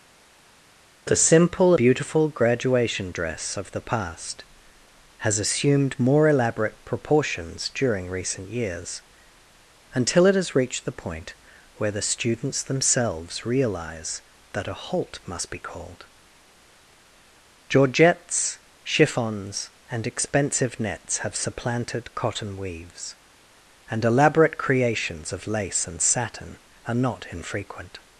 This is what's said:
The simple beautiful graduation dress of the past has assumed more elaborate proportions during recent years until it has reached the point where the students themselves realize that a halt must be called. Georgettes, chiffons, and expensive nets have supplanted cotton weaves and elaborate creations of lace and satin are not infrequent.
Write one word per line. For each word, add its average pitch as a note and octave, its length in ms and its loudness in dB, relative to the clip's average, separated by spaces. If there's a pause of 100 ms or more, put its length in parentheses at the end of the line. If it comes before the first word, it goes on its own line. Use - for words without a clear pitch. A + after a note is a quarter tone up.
(1080)
The A2 80 4
simple F3 580 6
beautiful D3 540 4
graduation A#2+ 840 0
dress D#2+ 440 -6
of G2 140 -10
the G#2 80 -6
past - 640 -6 (760)
has G#2+ 200 0
assumed C#3 580 2
more C#3+ 300 6
elaborate A#2 560 0
proportions G#2+ 920 -2
during G2+ 360 -2
recent F#2 420 -6
years F#2 500 -8 (920)
until D3+ 340 4
it G3 80 6
has F#3+ 180 -2
reached B2+ 320 0
the - 160 -8
point E2+ 320 -10 (440)
where G#2 160 -2
the G2+ 80 -6
students - 600 -4
themselves A2+ 840 -2
realize F2+ 760 -2 (300)
that G2+ 160 -6
a G2+ 60 -8
halt - 520 -6
must - 240 -8
be - 100 -12
called. F2 480 -14 (1600)
Georgettes, - 880 4 (240)
chiffons, A2 880 0 (180)
and A2+ 160 -4
expensive - 720 0
nets G2 420 -4
have - 180 -6
supplanted - 760 -6
cotton G2+ 420 -4
weaves F2 580 -10 (760)
and A2+ 140 -2
elaborate D3 540 6
creations A#2+ 720 -2
of F2+ 160 -8
lace G#2 400 -4
and E2+ 140 -10
satin - 580 -2 (260)
are A#2 100 -2
not B2 360 -2
infrequent. - 720 -10 (180)